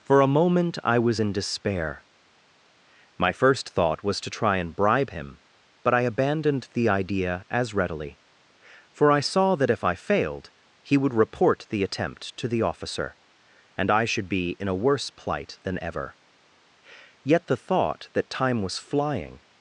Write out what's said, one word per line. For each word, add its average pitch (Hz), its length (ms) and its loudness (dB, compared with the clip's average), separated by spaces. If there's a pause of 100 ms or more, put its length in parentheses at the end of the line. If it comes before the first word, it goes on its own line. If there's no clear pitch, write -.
For 139 160 6
a 139 160 4
moment 175 480 2
I 117 140 4
was 117 240 2
in 104 140 0
despair. 92 720 -4 (1120)
My 90 160 2
first 131 340 2
thought 82 340 0
was 101 200 -4
to - 80 -10
try 101 260 0
and 85 200 -4
bribe 113 340 2
him, 71 300 -12 (440)
but 120 100 2
I 123 80 2
abandoned 139 720 -2
the 117 160 0
idea 95 640 -2
as 117 240 -2
readily, 80 480 -4 (680)
for 147 220 4
I 143 80 4
saw 190 360 0
that 135 140 0
if 110 140 0
I 90 120 0
failed 85 560 -4 (300)
he - 140 0
would 135 180 2
report 113 540 2
the 101 160 -2
attempt - 540 -6
to 123 100 -6
the 113 140 -2
officer, 82 560 -6 (580)
and 98 140 0
I 110 160 4
should 104 240 -4
be 90 260 -2
in 98 140 -4
a 95 120 -2
worse 135 280 0
plight - 520 -8
than 92 200 -4
ever. 80 360 -8 (1040)
Yet 160 240 2
the 131 100 0
thought 131 560 -2
that - 180 -2
time 127 300 -2
was 95 160 -6
flying 123 680 -6 (140)